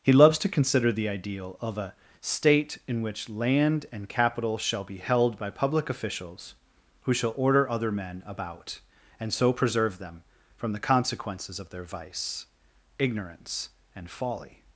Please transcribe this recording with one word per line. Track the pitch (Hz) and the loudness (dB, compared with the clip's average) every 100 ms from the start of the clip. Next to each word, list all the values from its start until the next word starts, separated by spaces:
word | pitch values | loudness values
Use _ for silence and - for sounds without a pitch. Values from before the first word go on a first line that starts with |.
He | - | 8
loves | 135 151 156 | 10 10 8
to | 190 | 0
consider | - 131 131 117 | 2 2 4 2
the | 107 107 | 0 -2
ideal | 101 101 98 92 - | -4 -6 -6 -8 -6
of | 113 104 | -6 -4
a | 98 - _ _ | -8 -12 _ _
State | - - 156 147 147 - - | -8 2 4 4 2 -12 -6
in | 117 | -4
which | 110 104 - | -4 -6 -10
land | 107 117 139 151 156 - | -4 2 2 2 0 -4
and | 110 101 | -12 -6
capital | - 120 120 113 110 | 2 2 2 -4 -2
shall | - 107 | -2 -4
be | 98 95 | -6 -10
held | - 123 120 107 | 0 4 4 0
by | 101 | -8
public | - 139 156 151 | -2 0 0 -2
officials | 120 107 - 87 90 - - _ _ _ _ | -6 -6 -6 -10 -14 -20 -20 _ _ _ _
who | - | -2
shall | 120 113 | 0 0
order | 123 131 139 131 | 0 4 4 2
other | 117 113 | 0 -2
men | 101 92 90 101 | -2 -6 -10 -10
about | 95 87 85 - - _ _ _ _ | -8 -8 -10 -14 -16 _ _ _ _
and | 113 | -6
so | - 123 | 2 2
preserve | 123 123 110 110 95 | 4 2 2 0 -2
them | 90 82 _ _ _ | -12 -14 _ _ _
from | _ 117 | _ -6
the | 104 | -4
consequences | - 131 120 113 - 95 - 90 | 2 2 2 -6 -8 -8 -10 -12
of | 92 | -12
their | 92 | -12
vice, | 87 87 80 - - - - _ _ _ _ - | -10 -10 -10 -10 -8 -10 -14 _ _ _ _ -2
ignorance, | 135 107 90 82 - - - _ _ | -2 -2 -8 -14 -12 -10 -10 _ _
and | 98 85 | -16 -14
folly. | - 127 104 69 - _ | -8 -6 -6 -12 -20 _